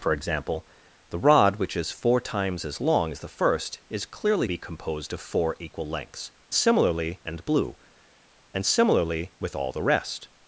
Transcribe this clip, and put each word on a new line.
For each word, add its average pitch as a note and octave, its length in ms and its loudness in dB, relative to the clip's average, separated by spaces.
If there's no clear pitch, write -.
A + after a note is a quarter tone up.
For D#2 120 2
example, D#2 520 -2
the F2 80 -4
rod A2 380 6
which G2 200 -2
is E2 140 -4
four B2 280 2
times F#2+ 460 -4
as D2 160 -6
long A#2+ 300 2
as D2 80 -8
the - 80 -12
first - 520 -2
is G#2+ 160 -6
clearly G3+ 420 0
be F2+ 140 -2
composed D#2+ 560 -6
of E2 60 -8
four E2 380 0
equal D#2+ 300 -8
lengths, D2+ 420 -8
similarly E2+ 720 2
and E2 180 -8
blue; G#2+ 320 0
and G3 100 -2
similarly F2+ 760 2
with F2+ 140 -4
all C2+ 180 -4
the D#2 100 -4
rest. - 480 -2